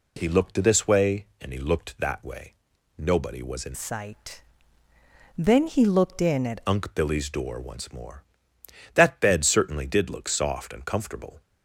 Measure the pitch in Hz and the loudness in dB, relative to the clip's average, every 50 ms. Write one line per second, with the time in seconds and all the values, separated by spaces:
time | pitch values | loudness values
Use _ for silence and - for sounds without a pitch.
0 | _ _ _ - 92 82 85 92 90 - _ 101 95 113 107 - - - 104 98 | _ _ _ -6 -4 2 2 2 2 2 _ 2 2 4 4 4 4 4 4 4
1 | 98 101 98 107 - _ _ _ - 67 65 65 69 76 85 82 _ - - - | 4 2 0 -2 -8 _ _ _ -12 -10 -10 -6 0 0 0 -2 _ -14 -10 -6
2 | 73 71 - - - 64 - - - - _ _ _ _ _ _ _ _ _ - | -6 -6 -6 -8 -12 -14 -14 -14 -16 -18 _ _ _ _ _ _ _ _ _ -6
3 | 78 80 90 85 69 58 58 62 62 62 64 65 - 67 64 - - - 120 110 | -2 0 0 0 0 -4 -10 -10 -10 -10 -10 -10 -10 -10 -10 -10 -10 -8 -8 -10
4 | 104 104 104 _ _ - - - _ _ _ _ _ _ _ _ _ _ _ _ | -10 -12 -16 _ _ -18 -18 -18 _ _ _ _ _ _ _ _ _ _ _ _
5 | _ _ _ _ - _ _ - 165 190 233 269 311 320 - 285 233 208 185 185 | _ _ _ _ -20 _ _ -2 2 4 4 4 4 2 4 4 4 6 6 4
6 | 185 - - - 175 170 151 135 127 120 113 - - - 98 104 95 - _ - | 2 2 0 -2 0 2 2 0 -2 -4 -6 -6 -2 0 0 0 -2 -4 _ -2
7 | 80 76 76 76 69 71 - 71 64 64 60 60 62 62 58 60 - - - 60 | 0 0 0 -2 -4 -4 -6 -6 -6 -6 -8 -10 -12 -12 -12 -14 -14 -14 -12 -14
8 | 58 - - 67 _ _ _ _ _ _ _ _ - - - - - - _ - | -14 -14 -16 -18 _ _ _ _ _ _ _ _ -20 -20 -20 -20 -20 0 _ 6
9 | 175 - - _ - 104 92 80 76 - - 110 - - 76 71 67 71 - 101 | 6 6 4 _ 4 4 4 4 2 2 2 2 2 2 -4 -6 -6 0 0 0
10 | 95 85 - - - - - - 71 71 65 - - - - 57 64 - - 104 | 0 -2 -8 -10 -6 -6 -2 -2 -2 -2 -4 -6 -10 -14 -14 -12 -8 -6 -6 -6
11 | 107 - - 58 - - - - _ _ _ _ | -6 -6 -12 -12 -12 -16 -16 -20 _ _ _ _